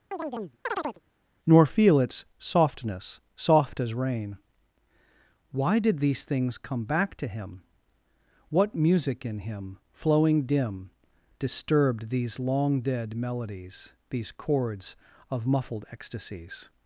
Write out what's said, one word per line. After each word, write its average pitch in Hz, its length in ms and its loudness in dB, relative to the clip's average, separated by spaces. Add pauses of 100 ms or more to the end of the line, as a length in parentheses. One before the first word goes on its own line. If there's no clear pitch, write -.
(1500)
Nor 160 200 10
feel 196 320 6
its - 260 0 (140)
softness, - 840 -2 (160)
soft 151 440 4
as 117 140 -2
rain... 117 440 -4 (1160)
Why 151 260 2
did 196 200 2
these 139 240 2
things 127 320 -2
come 120 280 -6
back 160 320 -2
to 135 120 -6
him? 95 320 -10 (880)
What 196 260 0
music 156 520 2
in 107 140 -6
him, 98 360 -10 (160)
flowing 156 520 2
dim, 113 440 -2 (500)
Disturbed 131 680 0
these 120 300 -4
long 135 420 0
dead 117 340 -4
melodies, 113 760 -8 (160)
These 117 240 -6
chords 120 640 -4 (340)
of 120 160 -4
muffled 127 460 -2
ecstasies? - 760 -12 (160)